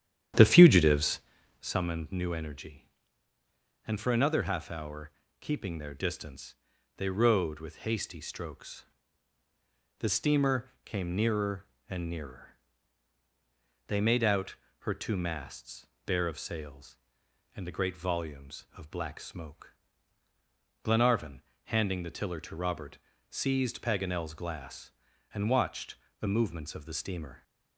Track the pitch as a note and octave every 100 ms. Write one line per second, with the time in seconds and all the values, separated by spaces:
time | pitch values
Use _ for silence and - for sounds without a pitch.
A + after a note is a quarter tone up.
0 | _ _ _ - A2 - F3 F#2+ D#2 D2
1 | - - _ _ _ _ - F#2+ F2 E2+
2 | E2 F#2 F2 E2+ D#2 D2 D#2+ C#2+ _ _
3 | _ _ _ _ _ _ _ _ - G#2+
4 | B2+ A#2 C#3+ D3 F#2 F2 - E2 D2+ D2+
5 | D2+ _ _ _ - D3 G2 E2 D2 C#2+
6 | - - D2 C2+ - - _ _ _ -
7 | G2 F#2+ A#2 G#2 E2+ D#2 D#2 - A2 A2
8 | - E2+ - - E2 D2+ - - - _
9 | _ _ _ _ _ _ _ _ _ _
10 | A2 - D3 D3 C#3 B2+ - _ - G2+
11 | F2 F#2 A2+ G#2+ G2+ F#2+ - _ - F2+
12 | E2+ E2 C#2+ B1+ - _ _ _ _ _
13 | _ _ _ _ _ _ _ _ - G#2
14 | G#2+ A#2+ A2 G2+ F#2+ - _ _ - F#2+
15 | - G2 F2 D#2+ C#2 - - - - _
16 | - F2+ E2+ D#2 - E2+ D2 C#2 - -
17 | _ _ _ _ _ - F2+ E2 F#2+ E2+
18 | F2+ F2 E2 C#2 C#2 - - - D#2 F2
19 | D#2+ - - F2 D2 - - _ _ _
20 | _ _ _ _ _ _ _ _ A2+ A2+
21 | B2 A2+ D2+ C2+ _ _ - A2+ G#2 F#2
22 | E2+ - G2 E2+ - E2 F2+ E2 D2 -
23 | _ _ _ - C#3 C3+ B2+ - - G#2
24 | F#2 F2+ D#2+ D#2+ E2+ D#2 C#2 - - _
25 | _ _ _ G#2 G#2 B2+ F2 - - -
26 | _ _ G2 G#2+ A2 E2 D2+ D#2+ D2 D#2+
27 | - F2+ C#2+ - _ _ _